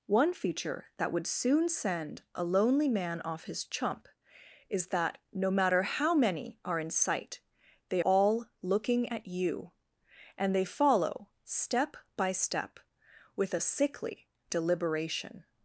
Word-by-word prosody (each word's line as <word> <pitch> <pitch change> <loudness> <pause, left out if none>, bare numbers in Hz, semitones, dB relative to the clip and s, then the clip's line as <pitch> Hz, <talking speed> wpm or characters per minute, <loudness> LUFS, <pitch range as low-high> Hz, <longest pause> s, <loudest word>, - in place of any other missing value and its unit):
One 260 - +5
feature - - -4
that - - -1
would 170 -1 -1
soon 300 +7 +3
send 175 - -2
a 175 - -2
lonely 230 +12 +4
man 175 -7 -1
off 160 0 -6
his - - -4
chump - - -4 0.6
is 185 -3 -1
that 170 -3 0 0.2
no 190 -1 0
matter 185 -1 +4
how 300 - +1
many 210 - +1
are 170 -2 -1
in 160 0 -5
sight - - +1 0.5
they 185 -2 +2
all 200 +6 +4
looking 215 +6 +1
at 225 -3 -6
you, 180 -1 -3 0.7
and 195 0 0
they 190 0 +3
follow 290 +9 +2 0.2
step 270 +4 0 0.2
by 190 -2 +1
step 185 - -1 0.6
with 190 -2 -1
a 170 - 0
sickly 290 - -1 0.2
deliberation. 165 -2 -1
190 Hz, 140 wpm, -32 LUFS, 175-245 Hz, 0.7 s, One